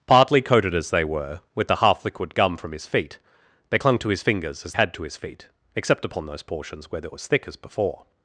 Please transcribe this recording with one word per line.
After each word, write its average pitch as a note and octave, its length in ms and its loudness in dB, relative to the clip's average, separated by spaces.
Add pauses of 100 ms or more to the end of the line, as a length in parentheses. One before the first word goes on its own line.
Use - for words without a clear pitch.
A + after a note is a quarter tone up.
Partly C3 340 8
coated G2 340 2
as E2 140 -2
they E2+ 140 2
were D2+ 360 -6 (160)
with G#2+ 120 -2
the G2 100 2
half G#2 280 4
liquid F#2 300 -8
gum F#2+ 220 2
from E2 140 -12
his D#2 140 -12
feet, - 320 -4 (520)
they A2+ 100 2
clung B2+ 220 2
to A2+ 100 -4
his F#2+ 140 -2
fingers E2+ 420 -4
as F2 80 -12
had G#2 200 0
to F2 100 -10
his D2 140 -12
feet, - 300 -14 (280)
except - 300 -2
upon E2 200 -8
those D2 180 -12
portions D#2 480 -12
where E2 100 -8
the D#2 100 -10
was - 180 -14
thick - 200 -2
as - 80 -14
before. - 500 -4 (180)